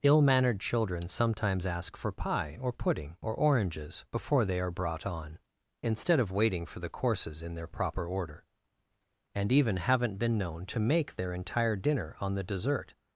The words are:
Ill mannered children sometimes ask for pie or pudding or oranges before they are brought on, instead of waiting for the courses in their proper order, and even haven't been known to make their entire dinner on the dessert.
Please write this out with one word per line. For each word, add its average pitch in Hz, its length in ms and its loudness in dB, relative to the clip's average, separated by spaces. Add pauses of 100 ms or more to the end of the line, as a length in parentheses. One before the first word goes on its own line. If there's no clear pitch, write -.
Ill 147 200 6
mannered 131 360 4
children 90 480 0
sometimes 98 600 2
ask 87 280 -2
for - 160 -4
pie 160 480 -4
or 127 140 -2
pudding 82 480 -2
or - 140 -2
oranges 101 760 0
before 131 340 2
they 92 140 0
are 90 120 -2
brought 85 340 -4
on, 80 320 -6 (460)
instead 135 360 2
of 98 120 0
waiting 95 340 2
for - 140 -10
the 85 100 -4
courses 82 540 -2
in 85 100 -6
their 82 140 -6
proper 87 400 -2
order, 85 380 -4 (920)
and 101 160 0
even 127 260 4
haven't 117 400 2
been 117 220 2
known 85 260 -2
to - 140 -2
make 139 360 2
their 92 180 -2
entire 110 420 0
dinner 98 440 -2
on 98 140 0
the 98 100 0
dessert. 95 520 -4 (200)